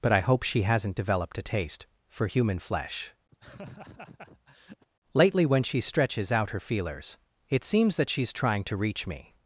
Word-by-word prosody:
But 120 - +2
I 100 - +7
hope 130 +4 +2
she 120 - +2
hasn't 105 -2 0
developed 95 -4 -2
a - - -5
taste - - -4 0.2
for - - -3
human 110 -7 +1
flesh. - - -5 2.0
Lately, 180 0 +6
when 135 -2 +3
she 130 - 0
stretches 120 -5 0
out 110 -3 +2
her 100 - -5
feelers, 90 - -5 0.3
it 130 -3 +1
seems 215 -3 +4
that 155 -4 +1
she's 125 -5 +1
trying 105 -6 0
to 105 - -4
reach 105 0 -2
me. - - -12
115 Hz, 165 wpm, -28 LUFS, 100-135 Hz, 2.0 s, I